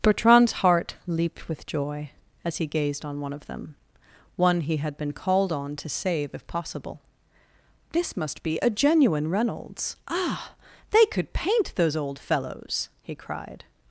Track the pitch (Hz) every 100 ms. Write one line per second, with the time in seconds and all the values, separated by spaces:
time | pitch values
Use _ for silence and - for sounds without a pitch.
0 | 214 208 226 240 240 - 185 170 - -
1 | - 165 170 - - 156 - 151 143 147
2 | 147 _ _ _ 170 - 156 156 147 143
3 | 147 143 143 147 - - 156 - _ _
4 | _ - _ - 180 175 151 156 151 143
5 | 147 147 - 190 190 151 143 147 151 -
6 | 185 165 143 160 - 170 165 147 - 151
7 | _ _ _ _ _ _ _ _ _ 339
8 | 349 - 151 - 160 156 240 208 285 320
9 | 254 151 156 190 233 160 - - - -
10 | - 349 349 170 - - - - _ 440
11 | 440 - 165 - 339 466 - - 165 151
12 | 143 139 - 147 131 - - - - _
13 | - 151 - 151 - - - _ _